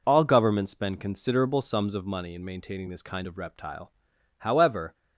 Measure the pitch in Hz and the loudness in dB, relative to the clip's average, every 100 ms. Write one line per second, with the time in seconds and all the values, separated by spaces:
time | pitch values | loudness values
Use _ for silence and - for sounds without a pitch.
0 | - 147 156 131 110 104 98 - 101 92 | 6 4 6 6 6 2 -2 -4 -4 -4
1 | 101 98 - 123 131 139 - 110 101 101 | -6 -4 0 2 2 0 0 0 0 -2
2 | 92 95 87 87 92 92 - 95 92 87 | -4 -6 -6 -8 -8 -10 -8 -8 -8 -10
3 | - 95 92 90 87 - 78 73 85 _ | -8 -8 -6 -8 -10 -10 -12 -12 -16 _
4 | _ _ _ _ 107 143 165 107 80 _ | _ _ _ _ 0 4 4 2 -10 _
5 | _ | _